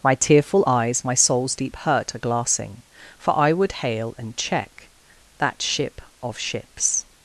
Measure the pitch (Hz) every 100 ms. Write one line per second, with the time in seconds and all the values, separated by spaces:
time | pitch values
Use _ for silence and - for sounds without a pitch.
0 | 139 131 - 147 143 196 135 123 117 123
1 | 127 123 - 127 131 - 131 - 160 131
2 | 110 110 120 120 120 - 107 104 - -
3 | - - - - 147 170 196 - 131 110
4 | 113 113 113 - - 165 101 - - _
5 | _ - _ _ 143 - - - 143 -
6 | - _ 123 - - 110 - - - -
7 | - _